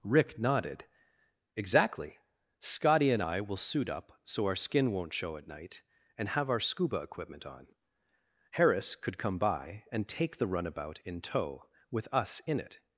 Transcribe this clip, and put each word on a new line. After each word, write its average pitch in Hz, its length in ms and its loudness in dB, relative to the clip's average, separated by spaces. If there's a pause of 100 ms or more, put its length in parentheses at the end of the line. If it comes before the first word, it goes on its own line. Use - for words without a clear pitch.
Rick 139 360 4
nodded. 117 460 0 (680)
"Exactly. 104 600 2 (420)
Scotty 151 520 4
and 113 100 4
I 87 220 0
will 101 160 -4
suit 123 320 0
up, - 340 -8
so - 220 0
our 95 100 2
skin 135 360 2
won't 87 220 -4
show 82 240 -4
at 73 100 -12
night, 78 360 -14 (340)
and 107 120 -2
have 143 200 0
our 120 100 2
Scuba 131 380 0
equipment 73 480 -8
on. 67 240 -14 (840)
Harris 120 420 4
could - 220 -6
come 92 220 -2
by 90 520 0
and 107 160 0
take - 300 -4
the 117 100 2
runabout 85 580 -2
in 87 160 -6
tow 76 480 -6 (220)
with 113 220 -4
us - 340 0
in 147 120 0
it. - 200 -10 (200)